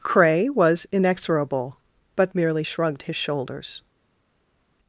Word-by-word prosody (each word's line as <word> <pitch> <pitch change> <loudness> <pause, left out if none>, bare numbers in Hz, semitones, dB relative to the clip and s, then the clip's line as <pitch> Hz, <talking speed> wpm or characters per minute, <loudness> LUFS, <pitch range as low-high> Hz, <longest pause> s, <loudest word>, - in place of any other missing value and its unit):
Cray 180 +4 +4
was 175 - +3
inexorable. 160 -9 -1 0.4
But 190 -1 +2
merely 160 -3 0
shrugged 155 -3 -3
his 165 - -7
shoulders. 140 -4 -6
165 Hz, 100 wpm, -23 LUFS, 150-185 Hz, 0.4 s, Cray